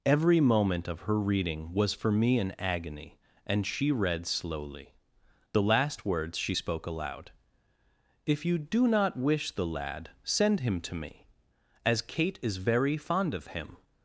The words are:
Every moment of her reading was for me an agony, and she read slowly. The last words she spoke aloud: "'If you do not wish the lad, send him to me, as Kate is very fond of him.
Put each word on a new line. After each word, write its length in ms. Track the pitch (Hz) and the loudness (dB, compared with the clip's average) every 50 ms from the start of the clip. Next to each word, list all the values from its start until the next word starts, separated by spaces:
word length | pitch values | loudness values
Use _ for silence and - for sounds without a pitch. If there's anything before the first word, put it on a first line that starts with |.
| _ | _
Every 340 | 135 143 147 160 170 175 165 | 4 4 4 6 4 6 6
moment 480 | 147 123 113 107 104 98 90 87 85 | 6 6 6 6 4 4 2 0 -2
of 140 | 90 85 82 | -6 -8 -6
her 180 | - 107 107 107 | -2 0 0 2
reading 540 | 101 101 101 98 92 85 78 78 78 82 90 | 2 2 2 2 2 0 -4 -4 -8 -2 0
was 200 | 101 104 98 - | 2 2 2 0
for 180 | - - 113 | -2 0 2
me 280 | 104 107 113 120 127 120 | 2 4 4 4 2 2
an 140 | 98 95 - | 0 -2 -4
agony, 640 | - 95 92 90 87 82 80 76 73 73 73 - _ _ _ _ _ _ | -4 -2 -2 -2 -2 -4 -8 -10 -10 -12 -16 -20 _ _ _ _ _ _
and 220 | - 101 104 98 | -2 0 0 0
she 240 | - - - 139 147 | -2 -4 -2 0 0
read 340 | 143 117 101 90 85 82 85 | 2 2 0 0 0 -2 -4
slowly. 720 | - - - - 85 80 76 73 73 71 71 69 - _ _ _ _ _ _ _ _ _ _ _ _ - | -6 -6 -6 -4 -4 -6 -6 -6 -8 -12 -14 -18 -20 _ _ _ _ _ _ _ _ _ _ _ _ 0
The 100 | 107 101 | 2 4
last 420 | 104 110 123 139 147 - - - | 4 4 2 2 0 -4 -6 -2
words 340 | 104 90 80 80 82 - - | -2 0 0 -2 -4 -4 -6
she 160 | - - 92 | -4 -2 -4
spoke 320 | - - - 85 82 - | -4 -2 -4 -6 -4 -4
aloud: 460 | 90 82 80 76 69 65 69 - - - _ _ _ _ _ _ _ _ _ _ _ _ _ _ _ _ _ _ | -6 -6 -6 -6 -6 -8 -10 -14 -20 -20 _ _ _ _ _ _ _ _ _ _ _ _ _ _ _ _ _ _
"'If 200 | - 147 147 - | -2 -2 -2 0
you 140 | 175 175 165 | -2 -2 -2
do 280 | 147 - - 233 254 | -2 0 2 2 4
not 300 | 240 226 214 202 185 - | 4 4 2 2 0 -2
wish 340 | 131 123 147 156 147 - - | -2 0 0 0 0 -2 -6
the 140 | - - 90 | -4 -2 -2
lad, 460 | 85 80 71 71 69 71 76 80 - - _ _ | -2 -2 -4 -4 -6 -6 -8 -10 -14 -18 _ _
send 360 | - - - 208 208 214 185 | -6 0 2 2 2 2 2
him 220 | 127 120 98 85 | 0 0 -2 -2
to 120 | - - 90 | -4 -6 -8
me, 340 | 82 78 - - - - _ _ _ _ _ _ _ _ _ _ _ _ | -8 -8 -10 -12 -18 -20 _ _ _ _ _ _ _ _ _ _ _ _
as 160 | 117 120 110 | 0 0 0
Kate 380 | - - - - 160 190 185 - | -2 -6 -2 -2 -2 -2 -2 -4
is 160 | - 113 95 | -4 -4 -4
very 400 | 92 92 117 113 120 135 143 151 | -2 0 0 2 2 2 0 -2
fond 360 | 151 - - 170 190 196 165 110 | -4 -4 -2 -2 0 0 -2 -2
of 140 | 82 - | -4 -8
him. 300 | - - 82 73 - 104 - _ _ _ _ | -8 -10 -10 -10 -10 -16 -20 _ _ _ _